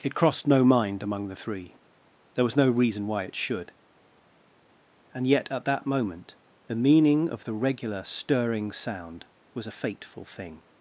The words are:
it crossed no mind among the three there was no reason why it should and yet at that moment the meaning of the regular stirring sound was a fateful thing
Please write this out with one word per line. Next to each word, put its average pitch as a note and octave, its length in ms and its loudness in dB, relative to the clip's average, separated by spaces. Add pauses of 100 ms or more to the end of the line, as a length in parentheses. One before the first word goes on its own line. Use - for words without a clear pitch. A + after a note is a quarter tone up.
it C#3 120 -4
crossed D#3 320 2
no C3+ 160 6
mind A2 400 4
among G2+ 240 -4
the F#2+ 80 -10
three F#2+ 420 -10 (580)
there B2+ 100 2
was A#2 120 0
no C3+ 140 6
reason A2+ 360 2
why G#2 180 -4
it - 120 -12
should - 380 -6 (1400)
and B2+ 140 -2
yet C3+ 240 2
at C3 140 -4
that C#3 200 -2
moment G#2+ 500 -4 (320)
the A#2 80 -6
meaning D3+ 520 4
of - 160 -8
the A2+ 100 -6
regular A2 500 -4
stirring A#2 680 -2
sound E2+ 540 -10 (280)
was A2 140 -8
a A2 60 -10
fateful - 540 -10
thing E2 360 -14 (200)